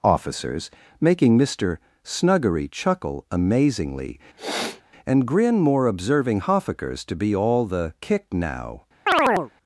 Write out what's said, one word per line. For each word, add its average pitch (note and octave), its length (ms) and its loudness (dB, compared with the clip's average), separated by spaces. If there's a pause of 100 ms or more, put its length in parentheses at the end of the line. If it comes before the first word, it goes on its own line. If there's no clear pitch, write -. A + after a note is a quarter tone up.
officers, D2 680 -2 (280)
making D3+ 380 4
Mister G#2+ 420 0 (240)
"Snuggery" A2+ 640 0
chuckle D2+ 640 -4
amazingly, F2+ 880 -2 (880)
and C3 200 2
grin G#3+ 340 2
more C#3 280 2
observing A2 540 0
hofficers F2+ 680 -2
to F2+ 100 -6
be G#2 180 0
all A#2 320 2
the F2 360 -4
"kick" G#3 300 -4
now! C2 520 -4 (840)